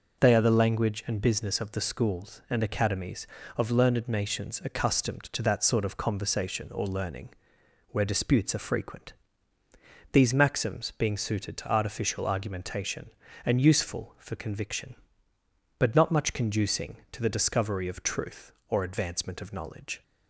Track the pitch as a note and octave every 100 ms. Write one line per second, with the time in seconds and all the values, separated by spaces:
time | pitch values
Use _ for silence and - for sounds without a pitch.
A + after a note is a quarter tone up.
0 | _ _ B2+ A#2 A2+ A2+ A2+ A2+ A2+ G#2+
1 | - A2 A#2 G#2+ G#2 - A2 A2 - -
2 | A2+ F2+ - - _ A#2+ A2 - A2+ F#2+
3 | F#2 G2 - - - - A2+ A#2+ B2 A#2+
4 | A#2 A2 G2+ - G#2 - - - A#2 -
5 | - F#2+ - - A2 G2+ - A#2 G2 -
6 | - G2+ G2+ - F#2+ - G2 G#2 G2+ F#2+
7 | F#2 B1+ - _ _ _ _ _ _ G#2
8 | G2+ G2+ - B2+ - G#2 - G2+ - -
9 | - - _ _ _ _ _ _ - -
10 | - C#3+ B2 C3 C#3 - G#2 F#2 - -
11 | A2 G#2 - G#2 - - - A2 G#2+ -
12 | G#2+ - G2 F#2+ G2 F#2 - G#2 G2 -
13 | - _ - - - B2 C#3+ D3+ - -
14 | - _ - A2+ A2+ G#2 G#2 - - -
15 | _ _ _ _ _ _ _ _ B2 C3+
16 | D#3 D#3+ - - A2+ G#2+ G2+ - E2 -
17 | _ - A2+ A2 - A#2+ G#2+ G2 F2+ -
18 | - - - - - _ _ G#2+ F2+ F2+
19 | F2+ E2 - F2 G2+ G2 D#2+ - - -
20 | _ _